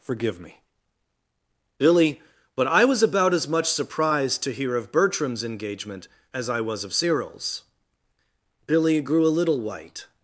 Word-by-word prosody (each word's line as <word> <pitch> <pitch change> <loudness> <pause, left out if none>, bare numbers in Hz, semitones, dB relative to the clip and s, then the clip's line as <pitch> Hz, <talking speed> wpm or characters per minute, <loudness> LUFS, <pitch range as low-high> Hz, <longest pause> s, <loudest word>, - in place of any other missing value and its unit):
Forgive 115 - -5
me, 85 - -21 1.2
Billy, 160 0 +4 0.3
but 130 - +1
I 230 - +6
was 250 -3 +2
about 190 -4 +3
as 170 - 0
much 165 +1 0
surprised 155 -4 0
to 135 - -2
hear 130 0 -4
of 120 -4 -4
Bertram's 145 - 0
engagement 105 -4 -9 0.3
as 125 -2 -5
I 120 -2 -2
was 110 -2 -5
of 95 - -12
Cyril's." 170 -2 -2 1.0
Billy 160 0 +2
grew 160 +4 +2
a 160 0 +2
little 165 -6 +1
white. 110 -1 -10
140 Hz, 145 wpm, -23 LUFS, 115-165 Hz, 1.2 s, I